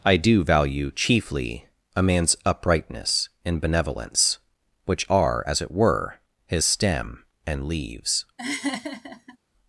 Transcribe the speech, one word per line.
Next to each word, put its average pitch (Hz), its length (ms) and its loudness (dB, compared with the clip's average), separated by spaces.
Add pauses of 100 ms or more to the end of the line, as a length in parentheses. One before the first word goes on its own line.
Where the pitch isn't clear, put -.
I 98 140 6
do 101 260 4
value 71 480 2
chiefly 69 760 -2 (280)
a 95 60 0
man's 87 340 2 (100)
uprightness - 840 -2 (160)
and 85 160 -2
benevolence, 80 760 0 (460)
which - 240 -2
are, 69 360 2
as 76 160 -2
it - 100 -8
were, 82 480 0 (280)
his 80 180 0
stem 65 640 -2 (220)
and 71 200 -4
leaves. 76 600 -6 (1400)